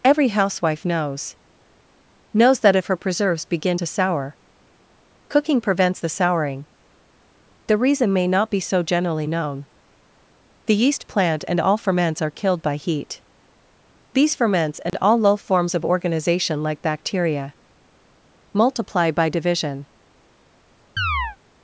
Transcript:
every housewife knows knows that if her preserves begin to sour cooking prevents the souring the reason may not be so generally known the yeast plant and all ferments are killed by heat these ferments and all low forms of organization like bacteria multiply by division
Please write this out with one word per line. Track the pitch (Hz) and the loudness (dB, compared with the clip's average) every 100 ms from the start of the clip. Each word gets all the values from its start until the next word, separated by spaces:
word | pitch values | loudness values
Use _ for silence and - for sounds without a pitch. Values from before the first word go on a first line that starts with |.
every | 254 294 262 | 4 4 2
housewife | 202 196 - 165 151 | 2 -2 0 -2 -2
knows | 175 170 147 139 - - _ _ _ _ _ _ _ _ _ | -2 -2 -4 -6 -12 -16 _ _ _ _ _ _ _ _ _
knows | 208 240 262 | 4 4 6
that | 208 | 4
if | 190 - | 4 0
her | |
preserves | 180 190 180 202 165 | -4 -2 -2 -2 -2
begin | - 165 185 | -4 -2 -2
to | 175 170 | -2 -4
sour | - 190 160 135 - _ _ _ _ _ _ _ _ _ | -2 -2 -2 -4 -12 _ _ _ _ _ _ _ _ _
cooking | 294 294 262 | 0 2 0
prevents | 220 180 185 180 | 0 0 0 0
the | 160 | -6
souring | - 180 170 147 135 147 _ _ _ _ _ _ _ _ _ - | -2 0 0 -2 -6 -12 _ _ _ _ _ _ _ _ _ -2
the | 214 | 2
reason | 254 285 220 | 2 2 2
may | 190 180 | 2 2
not | 185 214 | 2 0
be | 196 | -2
so | - 185 | 0 -2
generally | 165 175 180 156 156 | 0 -2 0 -2 -2
known | 165 151 139 143 _ _ _ _ _ _ _ _ _ - | -2 -4 -6 -12 _ _ _ _ _ _ _ _ _ 0
the | |
yeast | 208 247 285 - | 2 2 0 -4
plant | 214 175 156 - | 0 0 0 -2
and | 175 | 0
all | 185 214 | 2 0
ferments | - 180 170 156 | 0 0 0 -2
are | 151 | -6
killed | - 196 175 | -2 -2 0
by | 156 143 | -2 -4
heat | - 151 - - _ _ _ _ _ _ _ _ _ | -2 -4 -6 -14 _ _ _ _ _ _ _ _ _
these | 254 302 | 0 0
ferments | - 226 185 156 - | 2 0 2 0 -4
and | 175 - | -8 0
all | 196 233 | 2 4
low | 208 202 | 4 2
forms | - 185 175 | 0 0 0
of | 170 | -2
organization | 170 180 175 160 156 180 - 151 | 0 0 0 -2 0 0 -2 -2
like | 156 156 | -2 -4
bacteria | 165 151 - 190 170 147 139 - _ _ _ _ _ _ _ _ _ | -4 -4 -4 -2 -2 -2 -6 -14 _ _ _ _ _ _ _ _ _
multiply | 196 240 254 202 185 165 | 0 0 0 -4 0 0
by | 156 165 | 0 0
division | 165 170 175 151 139 143 _ _ _ _ _ _ _ _ _ _ 1077 1077 1077 932 762 _ _ | 0 -2 -2 -4 -8 -14 _ _ _ _ _ _ _ _ _ _ -6 -4 -4 -6 -10 _ _